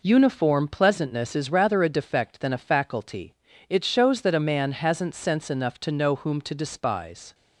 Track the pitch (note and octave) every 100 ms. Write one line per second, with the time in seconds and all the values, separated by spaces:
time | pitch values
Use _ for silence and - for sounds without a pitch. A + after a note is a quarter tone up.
0 | F3+ B3+ C4+ - D#3 C#3+ D3 - G3 G3
1 | C#3 A#2+ A#2+ D3+ C3+ F3+ G#3 G3+ E3+ D3+
2 | - C3+ A2 - C3+ B2+ - C#3+ C#3 A#2
3 | - G2+ D#2+ _ _ - _ F#3 - B3
4 | B3+ B3+ F#3+ E3 D3+ D3 C#3 C3+ D#3+ E3
5 | F3+ - F3+ D#3 - C3+ B2 - - D3
6 | D3 C#3 D3+ D3 - D3 D#3 - B2 G2
7 | E2 F2 - _ _ _